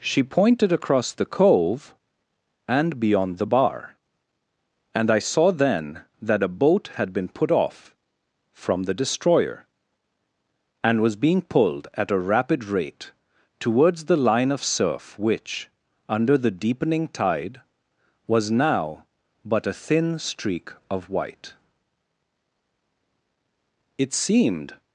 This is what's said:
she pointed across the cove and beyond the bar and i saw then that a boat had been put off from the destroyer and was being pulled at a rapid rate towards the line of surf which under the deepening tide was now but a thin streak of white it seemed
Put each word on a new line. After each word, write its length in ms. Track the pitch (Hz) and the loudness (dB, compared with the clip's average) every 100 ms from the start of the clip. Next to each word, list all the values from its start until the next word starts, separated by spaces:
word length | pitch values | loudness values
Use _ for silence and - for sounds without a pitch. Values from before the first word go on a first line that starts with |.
she 200 | - - | -2 -2
pointed 480 | 131 - 214 240 208 | 0 2 4 4 2
across 400 | 170 - 135 - | 0 2 0 0
the 160 | - 98 | -6 -6
cove 640 | - 196 110 82 127 - _ _ _ _ _ _ _ - | 4 4 6 2 -2 -8 _ _ _ _ _ _ _ -4
and 320 | 127 165 135 | -2 -2 -2
beyond 380 | 110 101 95 90 | 0 2 0 -4
the 80 | |
bar 540 | 107 120 127 64 - _ _ _ _ _ _ _ _ _ _ | 0 2 2 -2 -16 _ _ _ _ _ _ _ _ _ _
and 160 | 110 113 | -2 2
i 80 | 110 | 2
saw 320 | - - 156 | 0 2 2
then 540 | 147 139 92 76 80 _ _ | 4 0 0 -6 -12 _ _
that 260 | 110 104 95 | -2 0 0
a 80 | |
boat 380 | 90 139 202 - | 2 2 2 -2
had 180 | - 101 | -6 -4
been 160 | 95 92 | -4 -6
put 220 | - 160 | -4 0
off 460 | 151 85 - - _ _ _ _ _ _ | 2 0 -4 -20 _ _ _ _ _ _
from 300 | _ - 92 | _ -2 -2
the 100 | 92 | -2
destroyer 760 | 95 131 - 175 160 76 60 _ _ _ _ _ _ _ _ _ _ _ _ | -2 -4 -2 2 4 2 -6 _ _ _ _ _ _ _ _ _ _ _ _
and 160 | 113 113 | 0 2
was 160 | 113 104 | 0 2
being 260 | 147 185 | 0 0
pulled 460 | - 147 98 73 - | 2 2 2 0 -10
at 180 | - 104 | -8 -2
a 80 | 98 | -2
rapid 460 | 90 110 131 156 104 | 0 0 0 -4 -2
rate 480 | 98 73 _ - _ _ _ _ _ | -2 -2 _ -20 _ _ _ _ _
towards 460 | 123 113 165 170 | 0 4 2 2
the 140 | 156 170 | -2 2
line 340 | 120 117 131 | 2 2 0
of 100 | 139 | -2
surf 560 | - - 92 67 - - | -4 -2 -2 -2 -12 -4
which 520 | 110 95 - - - _ _ _ - | -2 -2 -6 -14 -14 _ _ _ -6
under 280 | 110 113 143 | -2 2 2
the 140 | 120 | 2
deepening 560 | 90 110 123 156 160 160 | -2 -4 -2 -2 -2 -4
tide 540 | - 98 80 85 123 _ _ _ _ _ _ - | -2 -2 -2 -6 -14 _ _ _ _ _ _ -2
was 240 | 113 107 | -2 0
now 540 | 113 156 113 78 78 _ _ _ _ 104 | 0 0 0 -4 -10 _ _ _ _ -4
but 200 | 107 98 | -2 -2
a 140 | 92 | -8
thin 400 | - 156 165 160 | -2 0 0 -4
streak 520 | - - 110 87 - - _ | -8 -6 -4 -6 -8 -20 _
of 180 | 95 90 | -8 -4
white 460 | 92 73 - - - _ _ _ _ _ _ _ _ _ _ _ _ _ _ _ _ _ _ _ _ _ _ _ - | -6 -6 -12 -20 -20 _ _ _ _ _ _ _ _ _ _ _ _ _ _ _ _ _ _ _ _ _ _ _ -6
it 160 | 131 | -4
seemed 640 | - - 226 160 82 71 - _ | -2 0 2 2 -2 -8 -18 _